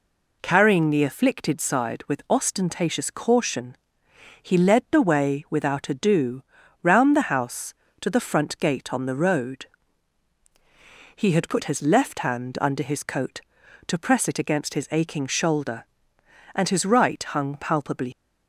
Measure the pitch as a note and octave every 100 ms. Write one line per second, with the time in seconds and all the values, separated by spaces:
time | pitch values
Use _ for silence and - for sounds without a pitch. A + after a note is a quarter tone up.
0 | _ _ _ _ - F3 G#3+ F#3 D#3 D3
1 | C#3+ - B3+ - - D3+ - C3+ A#2 A#2+
2 | - C#3+ - B3+ - - F3+ - E3 -
3 | - - - A#3+ - C3+ B2 - _ _
4 | _ _ - - - F3+ F3+ A#3 _ D#4
5 | G3 D3 C#3+ C#3 - D#3 C#3+ C3+ - C#3
6 | G#3 F#3+ B2 C3 _ _ _ _ F3 G3+
7 | C#4 D4 A#3 C3+ A#2+ - - _ _ _
8 | G3+ D#3+ - E3 D3 - E3 C3 - B2+
9 | C3 C3 F3+ E3 B2 C#3 - _ _ _
10 | _ _ _ _ _ _ _ _ - -
11 | - - G#3 D#3+ - - - C#3+ C#3+ G#3+
12 | C#4+ - C#3+ A#2+ B2+ - C#3+ C#3 C#3+ D3
13 | - C#3+ C3 - _ _ _ - - F3
14 | - B3+ - - D3 D3+ - D#3 - D#3+
15 | E3 D3+ C3+ - E3+ D3+ C#3 A#2 - _
16 | _ _ _ _ - - F#3+ F#3 F#3+ B3
17 | D#3 - - D3 C#3 C#3+ - D#3 - D3
18 | B2+ - _ _